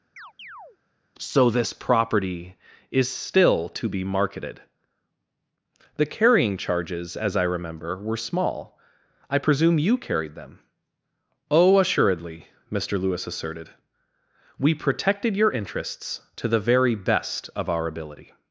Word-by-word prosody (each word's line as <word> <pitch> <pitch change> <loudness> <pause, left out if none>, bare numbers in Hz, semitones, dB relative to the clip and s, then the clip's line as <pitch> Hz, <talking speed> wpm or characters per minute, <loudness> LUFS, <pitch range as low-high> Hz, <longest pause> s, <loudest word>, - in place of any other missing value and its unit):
"So 130 -4 +3
this 120 0 0
property 95 -6 -1 0.3
is 130 -1 +2
still 130 - +3
to - - -4
be 95 -1 -4
marketed. 95 +1 -3 1.4
The 150 - +2
carrying 215 - +4
charges, 85 0 -4
as 105 -3 -2
I - - +2
remember, 85 -1 -4
were 110 +3 -5
small. 115 0 -4 0.5
I 140 - +3
presume 155 +3 +3
you 205 +12 +3
carried 80 - -4
them." - - -16 0.9
"Oh, 180 +5 +7
assuredly," 85 - +1 0.2
Mister 100 - -2
Lewis 90 -1 -2
asserted. 80 -2 -7 0.9
"We 150 +4 +3
protected 195 - 0
your 215 +1 +3
interests 105 -6 -6
to 115 - -3
the 115 -1 +2
very 120 +2 +3
best 100 -3 -2
of - - -5
our 85 -1 -1
ability." 80 -2 -10
105 Hz, 120 wpm, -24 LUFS, 85-145 Hz, 1.4 s, Oh